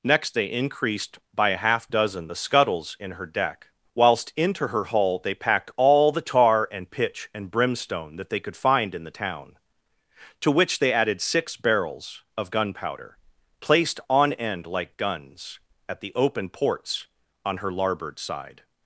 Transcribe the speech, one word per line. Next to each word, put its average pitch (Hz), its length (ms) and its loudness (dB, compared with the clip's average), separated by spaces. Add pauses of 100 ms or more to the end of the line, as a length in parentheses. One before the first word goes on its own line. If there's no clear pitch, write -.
Next 143 300 2
they 104 180 0
increased 120 680 -4 (140)
by 104 180 2
a 92 60 -2
half 113 300 0
dozen 95 420 -2
the 85 100 -10
scuttles 110 640 0
in 95 120 -10
her 87 140 -10
deck, 82 400 -4 (280)
whilst 117 420 4
into 160 320 0
her 104 160 -2
hull 95 360 2
they 98 140 -4
packed - 420 0
all 147 360 6
the 151 80 -4
tar 110 500 4
and 92 200 -10
pitch - 440 -4
and 101 160 -10
brimstone 101 680 -2
that 95 140 -10
they 104 80 -2
could - 180 -10
find 120 380 0
in 80 100 -10
the 78 60 -12
town, 82 460 -10 (840)
to 156 100 2
which 175 280 2
they 127 140 2
added 110 300 0
six - 340 -2
barrels 92 680 -2 (140)
of 101 140 -6
gunpowder, 95 680 -6 (440)
placed 156 380 2 (120)
on 143 240 4
end 95 320 -6
like 87 320 -6
guns 76 640 -8 (280)
at 95 120 -8
the 101 140 -12
open 120 360 0
ports - 560 -4 (380)
on 95 140 -4
her 98 140 -6
larboard 90 460 -4
side. 69 440 -12 (220)